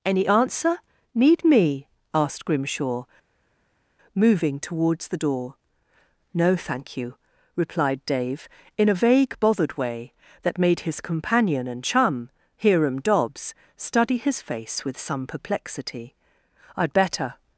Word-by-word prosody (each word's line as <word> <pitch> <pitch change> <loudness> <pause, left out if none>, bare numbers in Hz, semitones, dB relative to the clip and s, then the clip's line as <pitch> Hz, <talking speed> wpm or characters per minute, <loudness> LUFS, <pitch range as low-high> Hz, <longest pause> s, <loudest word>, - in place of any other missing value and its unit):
"Any 190 0 +1
answer? 260 - +3 0.3
Need 295 +9 +5
me?" 160 - +5 0.3
asked 150 -3 0
Grimshaw, 135 -4 -2 1.1
moving 185 -9 +3
towards 165 +1 -2
the 180 - -4
door. 135 -4 -3 0.8
"No, 175 +2 +3
thank 135 -6 -8
you," 125 0 -7 0.4
replied 145 -5 -1
Dave 130 0 -3 0.3
in 210 0 +5
a 200 -1 +1
vague, 255 +1 +4
bothered 215 -9 +2
way 120 -2 -5 0.3
that 175 0 -2
made 175 -1 +3
his 160 -3 -5
companion 165 - +1
and 125 0 -8
chum, 140 - +2 0.3
Hiram 155 -11 +3
Dobbs, 215 - 0 0.2
study 235 +1 +1
his 275 +2 -2
face 115 +2 -6
with 135 -1 -5
some 135 -3 -5
perplexity. 120 0 -7 0.6
"I'd - - 0
better 190 -4 +1
165 Hz, 125 wpm, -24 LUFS, 135-215 Hz, 1.1 s, Need